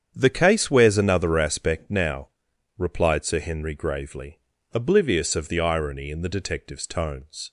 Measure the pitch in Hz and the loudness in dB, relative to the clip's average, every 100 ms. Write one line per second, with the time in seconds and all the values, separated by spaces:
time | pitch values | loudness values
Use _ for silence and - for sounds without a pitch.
0 | _ - 127 - 175 220 - 135 117 101 | _ 0 0 4 4 4 2 6 6 6
1 | 101 92 85 80 78 - 85 80 _ 98 | 2 2 2 2 0 -2 -2 -4 _ -2
2 | 80 69 69 _ _ _ _ - 87 - | -2 -4 -12 _ _ _ _ -6 -6 0
3 | 85 76 - 82 80 80 78 73 80 71 | 2 2 -2 -4 -4 -6 -6 -6 -6 -6
4 | 69 67 69 - _ _ _ 117 123 202 | -8 -14 -16 -18 _ _ _ -4 4 4
5 | 151 85 73 85 73 85 82 82 76 69 | 4 0 0 -4 -2 -2 0 0 -4 -8
6 | 71 78 87 95 - 78 - 69 - - | -10 -8 -6 -6 -6 -8 -8 -14 -8 -6
7 | 80 67 69 - - | -6 -8 -14 -16 -16